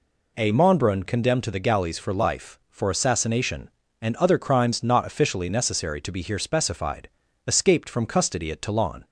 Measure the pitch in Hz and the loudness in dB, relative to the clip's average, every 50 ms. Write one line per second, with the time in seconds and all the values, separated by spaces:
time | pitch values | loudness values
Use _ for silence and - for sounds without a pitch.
0 | _ _ _ _ _ _ _ - 110 107 104 131 175 190 190 147 131 107 98 98 | _ _ _ _ _ _ _ -2 0 2 4 4 6 6 6 6 4 2 2 0
1 | 92 - - 123 110 123 123 127 - 117 92 98 95 123 110 101 90 82 80 - | -2 -2 -2 0 2 2 0 0 -2 -4 -6 -2 0 2 2 2 0 -2 -4 -6
2 | - 113 95 95 95 85 71 65 - - - _ _ _ _ - 104 98 92 - | -6 -4 -2 0 0 0 0 -4 -10 -20 -20 _ _ _ _ -4 -2 -2 -2 0
3 | - 131 120 - - 117 113 120 123 - 85 67 60 - _ _ _ _ _ _ | 0 0 0 0 0 -2 -2 -2 -2 -4 -6 -8 -12 -16 _ _ _ _ _ _
4 | 113 113 117 - 170 180 175 135 - - 139 123 120 120 113 - - 117 123 120 | -4 -4 0 2 4 4 4 2 2 2 2 4 4 2 0 -2 0 2 2 2
5 | - 101 - - 151 - - 95 90 - 92 123 120 - 101 - - 80 73 73 | 2 0 0 0 0 0 0 -4 -4 -2 -2 -2 -2 -2 -4 -4 -4 -4 -6 -6
6 | - - 87 95 85 - 104 95 - - - 160 151 - 90 - - 73 71 - | -6 -6 -6 -6 -6 -4 -4 -6 -4 -2 -2 -2 -2 -2 -4 -4 -4 -6 -6 -8
7 | - - _ _ _ _ _ _ _ - - - - 196 175 - - - - 123 | -12 -20 _ _ _ _ _ _ _ -2 -2 2 4 4 2 2 0 -4 -4 -4
8 | 113 - - 180 170 - - - 85 78 76 - - - 104 113 107 78 57 64 | -4 0 0 0 0 0 -4 -6 -6 -6 -6 -6 -6 -2 0 0 -2 -2 -4 -12
9 | - _ | -18 _